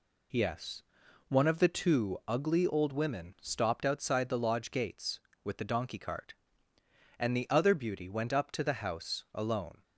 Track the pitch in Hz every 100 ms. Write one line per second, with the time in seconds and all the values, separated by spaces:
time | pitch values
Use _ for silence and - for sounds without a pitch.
0 | _ _ _ 123 98 - - - _ _
1 | - - _ 131 151 165 175 - 180 143
2 | 101 92 - 123 147 165 180 151 151 135
3 | 156 104 87 - - - 113 120 139 147
4 | - 131 127 123 117 117 113 131 110 -
5 | - - _ _ 101 - 104 117 127 104
6 | - 85 - - _ _ _ _ _ _
7 | _ - 120 123 120 143 185 175 113 98
8 | 90 104 117 135 - - 147 131 104 85
9 | - - _ - 110 110 80 - _